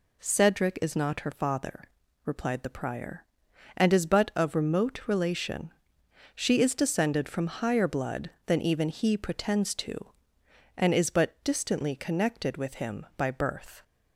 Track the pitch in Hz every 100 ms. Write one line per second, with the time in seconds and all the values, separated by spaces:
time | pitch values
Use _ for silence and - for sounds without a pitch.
0 | _ _ - - 202 196 185 - 160 156
1 | 147 151 147 - 143 135 - - - _
2 | _ _ - 139 131 127 131 - 131 120
3 | - - _ _ _ _ - - 180 190
4 | 165 196 214 - 160 160 151 170 247 -
5 | - 202 175 175 - - 165 _ _ _
6 | _ _ - - - 247 262 - 285 -
7 | 156 147 147 - 170 - 233 240 175 147
8 | 127 - - _ - 165 165 156 160 -
9 | 220 208 - - - 208 202 - - -
10 | - _ _ _ _ _ _ - 180 170
11 | 165 170 156 _ - 277 - 185 151 135
12 | - 165 226 - 139 135 135 - 117 104
13 | 160 - 135 131 135 - - - _ _
14 | _